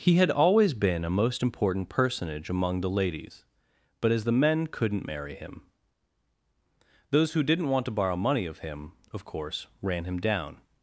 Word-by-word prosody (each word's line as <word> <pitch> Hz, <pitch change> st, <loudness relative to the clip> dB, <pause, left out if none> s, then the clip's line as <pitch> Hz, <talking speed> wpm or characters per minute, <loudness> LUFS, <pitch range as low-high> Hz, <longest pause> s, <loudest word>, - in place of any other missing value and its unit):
He 175 Hz, -2 st, +5 dB
had 180 Hz, -3 st, +6 dB
always 185 Hz, +5 st, +5 dB
been 90 Hz, -7 st, 0 dB
a 85 Hz, -, -3 dB
most 115 Hz, +7 st, +1 dB
important 95 Hz, -6 st, -1 dB
personage 85 Hz, -, -2 dB
among 90 Hz, 0 st, -1 dB
the 95 Hz, -, -2 dB
ladies, 95 Hz, -4 st, -3 dB, 0.6 s
but 115 Hz, -, +3 dB
as 115 Hz, -1 st, +1 dB
the 115 Hz, -, 0 dB
men 155 Hz, +6 st, +3 dB
couldn't 110 Hz, -10 st, -3 dB
marry 70 Hz, -2 st, -7 dB
him, -, -, -14 dB, 1.5 s
those 155 Hz, +2 st, +3 dB
who 160 Hz, -2 st, +2 dB
didn't 160 Hz, +1 st, +1 dB
want 135 Hz, -2 st, +1 dB
to 125 Hz, -, -4 dB
borrow 95 Hz, -4 st, 0 dB
money 105 Hz, +2 st, 0 dB
of 80 Hz, 0 st, -11 dB
him, 75 Hz, +1 st, -10 dB, 0.2 s
of -, -, -9 dB
course, 75 Hz, -1 st, -7 dB
ran 90 Hz, -3 st, -3 dB
him 90 Hz, 0 st, -4 dB
down. 95 Hz, -5 st, -2 dB
105 Hz, 175 wpm, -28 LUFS, 90-135 Hz, 1.5 s, had